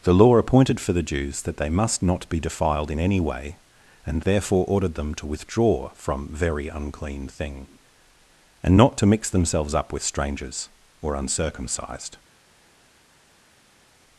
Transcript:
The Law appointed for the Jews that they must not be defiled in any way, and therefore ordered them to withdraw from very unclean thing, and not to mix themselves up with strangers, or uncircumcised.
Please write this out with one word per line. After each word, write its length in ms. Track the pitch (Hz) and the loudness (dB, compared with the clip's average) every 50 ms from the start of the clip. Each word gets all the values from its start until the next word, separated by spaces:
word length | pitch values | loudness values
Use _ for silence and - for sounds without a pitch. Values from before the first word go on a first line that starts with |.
| - | 4
The 100 | 92 90 | 6 8
Law 240 | 92 107 123 120 | 8 8 8 8
appointed 420 | 110 - - 123 131 135 - - - | 6 4 6 6 6 6 6 2 -2
for 140 | - - 92 | 0 0 0
the 100 | 87 78 | 0 0
Jews 400 | - 78 69 69 69 69 - - | -2 -4 -4 -4 -6 -8 -6 -8
that 140 | 85 76 | -8 -6
they 120 | - 73 73 | -4 -4 0
must 320 | 82 95 113 113 - - | 0 0 0 0 -2 0
not 260 | 101 87 90 85 - | 0 0 0 -2 -4
be 120 | - 87 82 | -4 -4 -4
defiled 500 | 76 80 - - 82 78 76 76 76 73 | -4 -6 -4 -2 -2 0 0 -2 -2 -4
in 100 | 71 76 | -4 -2
any 200 | 85 98 101 95 | 0 0 0 0
way, 400 | 85 71 64 64 69 73 87 - _ _ _ _ _ _ - _ - | 0 -2 -4 -8 -10 -14 -16 -16 _ _ _ _ _ _ -20 _ -10
and 200 | - 76 80 - | -6 -6 -2 0
therefore 420 | 95 98 104 - - 104 92 90 | 0 0 0 0 2 2 2 2
ordered 280 | - 98 98 95 90 78 | 2 0 0 0 -2 -4
them 180 | - 73 76 73 | -4 -6 -6 -6
to 120 | - - | -8 -8
withdraw 640 | 76 76 - - - - 110 117 113 85 65 65 65 - | -8 -8 -10 -10 -6 -2 0 2 2 2 0 -4 -10 -14
from 400 | - - - 71 69 71 71 76 | -8 -6 -6 -4 -4 -6 -10 -6
very 340 | 73 87 85 76 73 71 | -2 -2 -2 -2 -4 -6
unclean 600 | 76 76 73 73 73 69 - 78 73 69 69 69 | -8 -8 -8 -8 -10 -10 -10 -12 -10 -10 -10 -12
thing, 400 | 67 - - 80 73 69 67 67 - - - _ _ _ _ _ _ _ _ _ _ _ _ _ _ _ _ - | -14 -10 -10 -10 -10 -10 -14 -18 -20 -20 -20 _ _ _ _ _ _ _ _ _ _ _ _ _ _ _ _ 2
and 160 | 82 92 | 6 8
not 180 | 98 120 - - | 8 8 6 4
to 80 | - - | 2 4
mix 240 | 101 107 110 - - | 4 4 4 0 -2
themselves 440 | - 92 87 - - 82 76 73 76 | 0 0 0 2 0 -2 -2 0 -2
up 180 | 76 - - | -2 -2 -2
with 100 | 73 69 | -8 -8
strangers, 680 | - - - 76 71 71 71 69 69 62 - - - - _ _ _ _ _ _ | -8 -6 -4 -4 -4 -4 -4 -8 -10 -10 -10 -12 -12 -14 _ _ _ _ _ _
or 140 | - 76 71 | -6 -4 -4
uncircumcised. 1000 | 71 69 67 - - 82 78 - - 65 60 - - - - 62 64 - - - - _ _ _ _ _ _ _ _ _ _ _ _ _ _ _ _ _ _ _ _ _ _ _ _ _ _ _ _ _ _ _ _ _ _ _ _ _ _ _ | -4 -4 -4 -4 -2 -4 -4 -4 -8 -8 -8 -8 -8 -8 -12 -14 -14 -14 -16 -18 -20 _ _ _ _ _ _ _ _ _ _ _ _ _ _ _ _ _ _ _ _ _ _ _ _ _ _ _ _ _ _ _ _ _ _ _ _ _ _ _